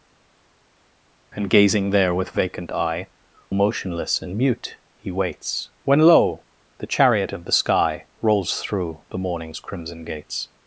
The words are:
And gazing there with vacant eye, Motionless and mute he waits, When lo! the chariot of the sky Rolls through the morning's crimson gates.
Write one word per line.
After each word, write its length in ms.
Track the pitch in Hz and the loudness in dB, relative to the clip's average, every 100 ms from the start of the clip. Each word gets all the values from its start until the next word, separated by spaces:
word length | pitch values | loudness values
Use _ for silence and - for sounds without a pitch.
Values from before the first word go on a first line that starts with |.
| _ _ _ _ _ _ _ _ _ _ _ _ _ | _ _ _ _ _ _ _ _ _ _ _ _ _
And 140 | - 98 | -6 4
gazing 400 | 107 101 104 98 | 6 6 4 2
there 240 | 98 92 | 2 2
with 160 | 90 95 | 2 -2
vacant 420 | - 92 - 85 | -2 -2 -4 -6
eye, 360 | 85 85 82 - _ _ _ _ | -2 -2 -4 -8 _ _ _ _
Motionless 680 | 98 101 - 95 85 80 - | 2 2 0 -6 -4 -4 -6
and 160 | 90 101 | -6 0
mute 380 | 135 117 - - _ _ | 0 0 -6 -16 _ _
he 100 | 95 | -6
waits, 600 | 90 92 76 - - - _ | -2 -4 -4 -8 -8 -10 _
When 180 | - 143 | 0 4
lo! 420 | 160 156 101 80 _ _ _ _ | 6 6 4 -2 _ _ _ _
the 80 | - | -6
chariot 460 | - 135 110 98 | 2 4 4 -2
of 140 | 95 85 | -6 -4
the 60 | |
sky 540 | - - 95 82 78 - _ | -2 0 2 0 -2 -12 _
Rolls 380 | 110 104 90 - | 2 2 0 -8
through 420 | - 101 85 76 _ | -4 -4 -4 -6 _
the 80 | 95 | -6
morning's 420 | 92 85 80 80 | -4 -6 -8 -12
crimson 440 | - 90 82 82 | -10 -10 -10 -10
gates. 460 | 82 78 - - - _ | -8 -10 -8 -12 -12 _